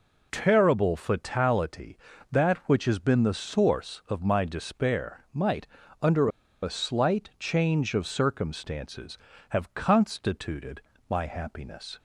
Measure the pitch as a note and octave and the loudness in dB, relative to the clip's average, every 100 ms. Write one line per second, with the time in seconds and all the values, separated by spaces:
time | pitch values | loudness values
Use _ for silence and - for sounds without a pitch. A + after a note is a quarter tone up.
0 | _ _ _ - - A3 F#3 A2+ G2 E2 | _ _ _ -2 4 6 6 4 2 0
1 | - F#2+ - B2 B2+ A2+ E2 - B1 - | -2 -2 -2 0 2 2 -2 -8 -16 -18
2 | - - - C3 E3 F#3 - C3+ - G#2 | -20 -20 -2 2 2 0 2 2 2 0
3 | C3 B2 A2 F#2+ - - G3+ C#2 - - | 2 4 4 0 -2 2 2 2 -4 -18
4 | _ F#2+ F#2+ G2+ F2+ E2 - - B2+ G#2+ | _ -4 2 2 0 -4 -10 -4 -2 -2
5 | B1 - _ - G3+ F2 - - - - | -6 -14 _ -4 -2 -2 -8 -20 -20 -4
6 | D#3 D#3 C3 - _ _ F2+ - - A#2+ | 0 2 0 -2 _ _ -8 -6 -4 0
7 | C#3 G3+ - _ - E3 E3 D#3+ B2+ G#2+ | 2 0 -6 _ -2 0 2 0 0 -2
8 | F2 - C3+ - E2 D2+ - D2+ C#2 - | -2 -2 -2 0 -6 -6 -8 -8 -8 -14
9 | - - _ - _ G2 F2 - - G#3+ | -16 -18 _ -20 _ -4 -4 -6 2 2
10 | G#3 - - F#2 - D#2+ - E2+ _ _ | 2 -2 -4 -4 -6 -8 -10 -14 _ _
11 | _ F2 E2 F2 D#2+ - C#2 - - - | _ -4 -4 -8 -10 -10 -14 -14 -16 -16